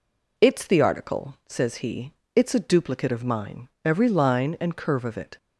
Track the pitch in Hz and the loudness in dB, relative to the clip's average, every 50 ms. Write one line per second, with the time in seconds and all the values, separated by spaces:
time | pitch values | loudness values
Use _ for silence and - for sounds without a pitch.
0 | _ _ _ _ _ _ _ _ 214 262 262 - - - 202 156 131 101 76 - | _ _ _ _ _ _ _ _ 4 4 4 0 -2 0 2 4 4 2 0 -2
1 | - - - - - 139 139 _ _ _ - - 131 117 - - - 117 - - | -6 -8 -8 -8 -8 -10 -18 _ _ _ -4 -4 -4 -4 -4 -6 -8 -8 -8 -8
2 | 120 139 _ _ _ _ _ 233 247 - - 240 165 - 175 175 - - 131 - | -10 -12 _ _ _ _ _ 2 2 2 0 -4 0 2 2 2 2 0 -6 -4
3 | - 131 123 113 120 123 117 110 101 - - - 123 _ _ _ _ 160 160 180 | -2 -4 -4 -4 -2 -4 -4 -4 -6 -10 -14 -16 -18 _ _ _ _ -2 2 2
4 | 240 247 208 165 143 131 127 123 131 147 170 - 175 170 165 - - - 143 127 | 2 2 4 4 4 4 4 2 0 -2 -4 -4 -4 -6 -6 -6 -4 -2 -2 -2
5 | 120 117 110 98 - _ - _ _ _ _ | -4 -6 -8 -8 -12 _ -18 _ _ _ _